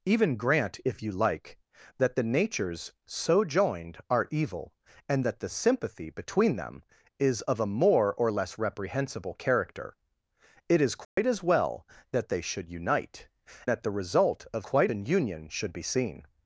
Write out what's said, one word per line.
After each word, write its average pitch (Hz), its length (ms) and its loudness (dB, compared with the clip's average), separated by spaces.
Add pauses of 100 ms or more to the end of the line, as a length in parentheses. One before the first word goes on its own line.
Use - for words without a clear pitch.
Even 196 320 4
grant, 120 480 0
if 123 200 -2
you 107 80 -2
like, 92 480 -2 (400)
that 127 160 2
the 127 80 2
natures 113 680 -2 (140)
so 190 400 2
joined 127 540 -2 (100)
are 120 220 2
evil, 110 440 -4 (320)
and 135 160 2
that 120 180 -2
the 98 80 -4
sympathy 120 600 -2
between 190 460 0
them 67 260 -8 (380)
is 131 240 2
of 123 160 0
a 107 100 0
more 117 460 4
or 117 160 2
less 98 260 -4
reprehensible 101 760 -4
character, 98 600 -2 (720)
it 170 140 6
is 135 140 2
quite - 320 -2
as 240 160 -2
well 123 420 2 (260)
that 117 180 -2
they 90 120 0
should 85 300 -8
unite, 87 580 -4 (380)
that 117 140 0
the 110 100 -2
result 101 600 0
of 110 140 -6
quite 139 320 2
an 101 160 -4
union 107 420 -2
should - 260 -6
be 87 100 -10
seen. 117 420 -2 (200)